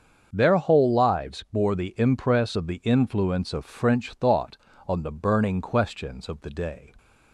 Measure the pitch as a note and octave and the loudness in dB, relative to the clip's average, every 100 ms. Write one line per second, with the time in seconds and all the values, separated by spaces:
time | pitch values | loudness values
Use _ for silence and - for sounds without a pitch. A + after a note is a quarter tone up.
0 | _ _ _ G2 C#3+ F#3+ - D#3 B2+ A#2+ | _ _ _ 2 4 4 4 4 4 4
1 | B2 F2+ C#2 - - G#2+ G#2 F#2+ F#2 - | 2 2 -4 -14 -6 0 0 0 -4 0
2 | A#2+ B2+ - A#2+ A2+ G2+ E2 F2+ A2+ B2 | 0 2 2 0 0 -4 -4 -4 0 2
3 | A#2+ G#2 F#2 F2+ F2+ D#2+ - - A#2+ A#2+ | 2 0 0 0 -2 -8 -10 -2 0 0
4 | - - B2 F2+ B1 - _ - - F2+ | -2 -2 0 0 -2 -18 _ -18 -4 -4
5 | D2+ D2+ G2+ G#2+ G#2 F#2 - A#2 A2 - | -4 -4 0 2 0 -2 -2 -2 -2 -6
6 | C2 C2 - D#2+ - D2+ E2+ C#2+ - - | -12 -12 -12 -12 -12 -8 -8 -8 -20 -20
7 | _ _ _ | _ _ _